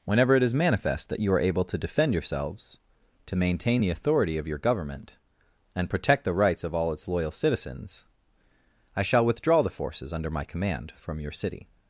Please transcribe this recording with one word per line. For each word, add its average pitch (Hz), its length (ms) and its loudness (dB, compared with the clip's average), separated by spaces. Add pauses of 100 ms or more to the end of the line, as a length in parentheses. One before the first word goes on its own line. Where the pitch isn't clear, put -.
Whenever 123 300 6
it 127 80 6
is 120 100 2
manifest 127 560 0
that - 100 -4
you 98 120 2
are 92 80 4
able 90 260 2
to - 120 -4
defend 143 360 0
yourselves, 76 680 -4 (460)
to - 100 -8
maintain 90 480 2
the 95 100 2
authority 101 460 0
of 78 100 -4
your 76 120 -4
Government, 78 580 -2 (580)
and 92 160 -2
protect 135 340 0
the 92 80 0
rights 92 320 2
of 80 100 -4
all 82 180 0
its - 160 -8
loyal 85 220 0
citizens, - 760 -4 (880)
I 101 80 0
shall 117 220 4
withdraw 147 380 2
the 98 80 0
forces 69 420 -6
under 80 180 -4
my 76 140 -2
command 85 520 -4
from 78 240 -8
your 73 120 -6
city. - 360 -6 (220)